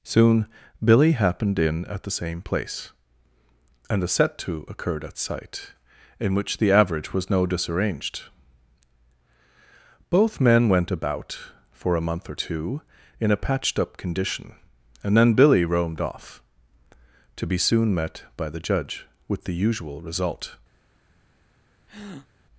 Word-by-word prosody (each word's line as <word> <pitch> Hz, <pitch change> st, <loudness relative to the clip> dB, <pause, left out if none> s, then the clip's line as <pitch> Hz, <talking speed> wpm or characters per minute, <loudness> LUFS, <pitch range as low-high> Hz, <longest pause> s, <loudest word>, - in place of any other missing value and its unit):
Soon 115 Hz, -1 st, +5 dB, 0.4 s
Billy 125 Hz, +9 st, +7 dB
happened 100 Hz, -, 0 dB
in 80 Hz, +2 st, 0 dB
at 100 Hz, -1 st, -8 dB
the 100 Hz, -, -7 dB
same 85 Hz, -3 st, -4 dB
place, 90 Hz, -, -5 dB, 1.0 s
and 95 Hz, -, 0 dB
a -, -, -1 dB
set 90 Hz, -, +2 dB
to 80 Hz, -3 st, -6 dB
occurred 80 Hz, -3 st, -5 dB
at 80 Hz, -, -12 dB
sight, -, -, -7 dB, 0.5 s
in 95 Hz, -, -1 dB
which 100 Hz, +1 st, -1 dB
the 105 Hz, -3 st, +3 dB
average 90 Hz, -7 st, +3 dB
was 95 Hz, 0 st, -2 dB
no 95 Hz, -3 st, +3 dB
disarranged. 90 Hz, 0 st, -2 dB, 1.9 s
Both 210 Hz, 0 st, +3 dB
men 115 Hz, -2 st, +6 dB
went 90 Hz, 0 st, +2 dB
about, 75 Hz, -4 st, -4 dB, 0.3 s
for 85 Hz, +8 st, -1 dB
a 85 Hz, -, 0 dB
month 85 Hz, 0 st, -5 dB
or -, -, -8 dB
two, 85 Hz, -, -5 dB, 0.4 s
in 110 Hz, -1 st, +2 dB
a 105 Hz, -, +4 dB
patched 135 Hz, +5 st, -1 dB
up -, -, -2 dB
condition, 90 Hz, +2 st, -4 dB, 0.5 s
and 100 Hz, +2 st, +2 dB
then 115 Hz, 0 st, +7 dB
Billy 135 Hz, -, +7 dB
roamed 85 Hz, -1 st, -1 dB
off, -, -, -7 dB, 1.0 s
to -, -, -5 dB
be 90 Hz, -1 st, -1 dB
soon 115 Hz, 0 st, +3 dB
met 80 Hz, -2 st, -4 dB
by 80 Hz, -, -4 dB
the 80 Hz, +2 st, -8 dB
Judge -, -, -3 dB, 0.2 s
with -, -, -4 dB
the 90 Hz, -, -4 dB
usual 85 Hz, -7 st, -2 dB
result. 85 Hz, +2 st, -5 dB
95 Hz, 140 wpm, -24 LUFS, 85-110 Hz, 1.9 s, Billy